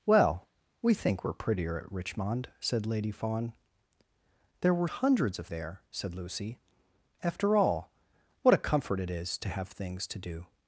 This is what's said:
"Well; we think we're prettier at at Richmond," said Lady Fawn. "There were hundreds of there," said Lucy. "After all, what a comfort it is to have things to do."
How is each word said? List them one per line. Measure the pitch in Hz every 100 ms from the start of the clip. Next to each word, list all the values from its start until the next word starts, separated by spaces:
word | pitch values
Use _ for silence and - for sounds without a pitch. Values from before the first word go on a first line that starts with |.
| -
"Well; | 208 95 87 _ _ _ _
we | 233
think | 226 - 95
we're | -
prettier | - - 92 82 82
at |
at | 60
Richmond," | 92 - - 98 120 127 _
said | - 117 110
Lady | 110 107
Fawn. | 101 110 110 117 - _ _ _ _ _ _ _ _ _ _
"There | 180
were | 175 175
hundreds | - 269 247 120 90
of | 82
there," | 82 80 95 _
said | - 95
Lucy. | 90 90 - 101 123 _ _ _ _ _ _
"After | 175 - 202 214
all, | 147 82 - _ _ _ _ _
what | 262
a | 202
comfort | - 151 - 95
it | 90
is | 87 85 -
to | 98
have | 92 92
things | - 92 90 -
to | 95
do." | 90 82 87 _